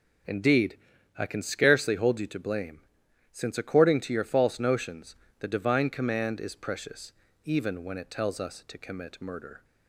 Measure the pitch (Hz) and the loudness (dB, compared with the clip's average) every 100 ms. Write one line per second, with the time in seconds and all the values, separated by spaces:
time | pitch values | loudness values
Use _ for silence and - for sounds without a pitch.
0 | _ _ - 101 123 139 98 - _ _ | _ _ -8 0 4 4 2 -6 _ _
1 | _ - 110 107 - - 139 139 - 95 | _ -10 -6 -6 -6 4 6 6 4 2
2 | 117 117 101 95 98 104 85 76 _ _ | 2 0 -4 -6 -6 -4 -6 -14 _ _
3 | _ _ _ - 120 113 - 147 160 143 | _ _ _ -6 -4 -4 4 8 8 6
4 | - 117 107 135 123 - 120 127 - 82 | 0 -2 0 2 2 2 0 0 -2 -12
5 | 78 - _ _ 104 107 117 127 139 - | -18 -20 _ _ -4 -2 2 2 0 -2
6 | 127 113 110 110 104 - - 95 - - | -2 -2 -2 -4 -10 -10 -8 -8 -10 -14
7 | - _ _ _ 151 156 110 90 87 95 | -18 _ _ _ -4 -2 -2 -6 -8 -10
8 | 85 - 107 95 90 - - 107 - 95 | -10 -4 -4 -2 -8 -10 -18 -18 -12 -10
9 | 85 - 92 87 71 71 _ _ | -12 -12 -10 -10 -12 -20 _ _